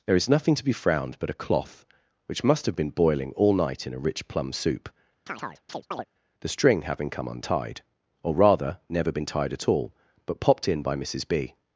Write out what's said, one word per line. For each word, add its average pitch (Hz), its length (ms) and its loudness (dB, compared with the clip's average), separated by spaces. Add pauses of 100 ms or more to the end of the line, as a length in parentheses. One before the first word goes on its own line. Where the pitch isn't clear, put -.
there 98 80 4
is 92 140 2
nothing 151 260 4
to - 100 0
be 135 80 0
frowned 76 480 0
but 76 100 -4
a - 100 -8
cloth, - 460 -2 (400)
which - 180 -6
must 147 220 2
have 98 100 -2
been 76 160 -2
boiling 73 440 2
all 104 180 4
night 76 320 -2
in 64 80 -8
a 65 60 -8
rich - 280 -4
plum 69 260 -4
soup, - 380 -4 (1500)
the 101 80 -6
string 104 340 2
having 76 280 -4
come 64 160 -6
untied; 60 540 -4 (420)
or 82 100 -2
rather, 78 460 4 (100)
never 82 220 0
been 76 140 -4
tied 71 280 -2
at - 160 -2
all, 71 240 0 (320)
but - 140 -6
popped - 280 2
in 80 140 0
by 69 140 -2
Missus 67 300 -8
B. 71 300 -4 (200)